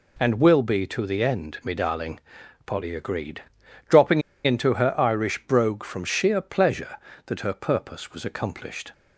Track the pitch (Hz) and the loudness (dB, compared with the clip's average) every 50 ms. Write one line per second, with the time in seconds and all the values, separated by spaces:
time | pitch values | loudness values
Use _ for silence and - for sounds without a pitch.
0 | _ _ _ - 127 120 110 110 147 170 165 143 120 110 110 98 95 - - - | _ _ _ -2 0 0 2 4 6 6 6 6 4 2 0 -2 -2 -4 -4 -6
1 | 107 95 98 98 113 135 131 95 76 78 - - - 92 90 87 90 82 82 82 | -4 -2 -2 0 0 0 -2 -2 -6 -10 -14 -10 -8 -6 -4 -2 -2 -2 -2 -4
2 | 82 80 73 - _ _ - - - - _ _ _ - - 90 82 85 85 80 | -6 -8 -10 -12 _ _ -20 -20 -20 -20 _ _ _ -6 -6 -6 -4 -6 -8 -8
3 | - - 95 85 76 73 73 - - _ _ _ _ - - - _ _ - 151 | -6 -4 -4 -4 -6 -8 -12 -14 -18 _ _ _ _ -20 -20 -20 _ _ 8 8
4 | 139 - 165 156 - _ _ _ - 139 123 117 - 135 113 107 123 131 - - | 8 8 2 0 0 _ _ _ 0 0 0 2 2 0 2 2 0 0 2 0
5 | 135 117 113 107 110 101 - - _ - 131 120 117 110 104 104 - - - 95 | 0 0 2 0 -2 -4 -4 -8 _ 2 2 4 4 2 -2 -4 -10 -10 -10 -8
6 | 87 - - - - 196 214 196 - _ - - 190 156 123 95 71 - - - | -6 -4 -4 0 0 0 0 0 -4 _ 0 2 2 2 2 -2 -10 -14 -16 -18
7 | _ - - - _ - 113 - - 104 92 _ - - 139 101 - - 87 - | _ -20 -20 -20 _ -8 -6 -4 -4 -6 -6 _ -2 0 0 0 -2 -6 -16 -16
8 | - - - 85 - - - - - 101 87 - - - - - - - - _ | -16 -16 -14 -10 -10 -10 -6 -6 -6 -6 -6 -10 -14 -14 -12 -12 -14 -16 -18 _
9 | _ _ _ | _ _ _